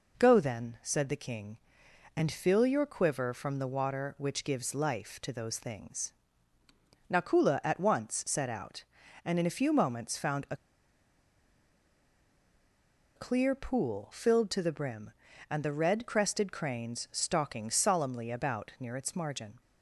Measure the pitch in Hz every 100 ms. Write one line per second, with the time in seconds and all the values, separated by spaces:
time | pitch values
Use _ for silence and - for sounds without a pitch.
0 | _ - 247 233 139 117 117 117 - 156
1 | 135 143 - 113 104 110 _ _ - -
2 | - - 156 - 180 196 254 277 294 -
3 | 175 131 123 123 143 139 131 135 135 135
4 | 139 - 143 - - 131 127 135 151 113
5 | 95 - - 120 113 - 127 101 - -
6 | - _ _ _ _ _ _ _ _ _
7 | _ 180 - 349 226 139 151 160 196 151
8 | 110 - - - 127 107 87 - - _
9 | - - - 175 170 - 277 302 151 117
10 | 113 - 156 143 - 143 _ _ _ _
11 | _ _ _ _ _ _ _ _ _ _
12 | _ _ _ _ _ _ _ _ _ _
13 | _ _ - 254 262 269 - 254 139 101
14 | 104 - 233 233 214 - 170 147 143 110
15 | 107 _ - - - 151 147 147 165 214
16 | 240 220 202 - 202 - 151 120 117 120
17 | - - - 175 143 120 107 - 214 180
18 | 135 120 117 120 147 110 - - 120 127
19 | - 185 156 135 110 107 _ _